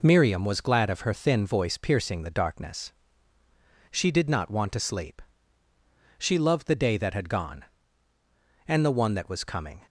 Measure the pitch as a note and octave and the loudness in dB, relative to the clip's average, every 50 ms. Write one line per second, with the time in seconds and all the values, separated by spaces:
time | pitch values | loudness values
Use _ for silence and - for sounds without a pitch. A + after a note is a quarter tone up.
0 | - D#3 F3 F3+ D3+ A2+ F#2+ F2 G2 G2+ G2+ - - C3 B2 A#2 A2 G2+ F#2+ - | 8 8 8 8 6 4 2 0 0 -2 -2 -2 0 0 2 2 2 0 -2 -2
1 | - A2+ G#2 - - - C3 A2 G2+ F#2+ A#2+ G2+ F2+ E2+ - - - - D3+ A#2 | -2 -4 -4 0 0 2 2 2 0 0 0 0 0 -2 -4 -6 -2 0 0 0
2 | - - G2 E2+ D#2+ E2 D#2+ G2+ F2+ D#2+ - - D#2 D2+ D#2 - - - _ _ | 0 -4 -6 -6 -8 -6 -2 -2 -2 -2 -4 -8 -12 -12 -12 -12 -14 -14 _ _
3 | _ _ _ _ _ _ _ _ _ _ _ _ _ _ _ _ _ _ - - | _ _ _ _ _ _ _ _ _ _ _ _ _ _ _ _ _ _ -4 0
4 | - F3+ D3+ E3+ D#3+ C#3+ D3+ A2+ E2+ - G#2 G#2+ G#2 G2+ - A2+ - - G#2 F#2+ | 0 2 2 2 2 2 0 0 0 -2 -2 -2 -2 -2 -4 -6 -4 -4 -4 -6
5 | - - _ - - _ _ _ _ _ _ _ _ _ _ _ _ _ _ _ | -6 -8 _ -20 -20 _ _ _ _ _ _ _ _ _ _ _ _ _ _ _
6 | _ _ _ _ - - F#3+ E3+ D3+ D#3+ E3+ D#3 - - D#3 - C#3 A#2+ A2 G2+ | _ _ _ _ -2 0 2 2 4 2 2 2 2 -2 0 2 2 0 2 0
7 | G#2+ F#2+ F#2 G2+ F#2 E2+ - G2 E2+ C#2+ C#2+ C#2 - _ _ _ _ _ _ _ | -2 -2 -4 -4 -6 -4 -4 -4 -4 -6 -12 -16 -20 _ _ _ _ _ _ _
8 | _ _ _ _ _ _ _ _ _ _ _ _ _ - D#3 D#3 D3+ D3 C3 A#2+ | _ _ _ _ _ _ _ _ _ _ _ _ _ -2 0 2 2 2 2 2
9 | A#2 A2 G#2 F#2+ E2+ - F#2 - - - - F2+ D2+ D2+ D2+ - - _ | 2 2 0 -2 -4 -6 -8 -8 -8 -8 -8 -8 -8 -8 -14 -18 -20 _